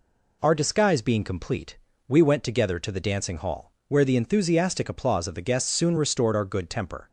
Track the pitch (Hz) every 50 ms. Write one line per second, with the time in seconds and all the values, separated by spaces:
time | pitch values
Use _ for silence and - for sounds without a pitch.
0 | _ _ _ _ _ _ _ _ - 151 165 147 147 - - 220 208 202 175 123
1 | 104 120 117 107 95 - 95 87 - - 131 85 - - - - _ _ _ _
2 | _ - 127 156 170 139 147 151 - - 107 120 110 95 90 85 - - 95 95
3 | 78 104 98 101 - - 90 78 - 90 71 62 - _ _ _ _ _ 135 143
4 | 143 135 127 123 110 - 202 214 185 165 170 160 180 185 - - 123 - 92 -
5 | - 127 107 87 90 - 78 87 87 127 123 131 - - - - 170 170 170 156
6 | 147 - - - 120 110 104 104 104 95 - 98 87 - - 113 101 - - -
7 | - _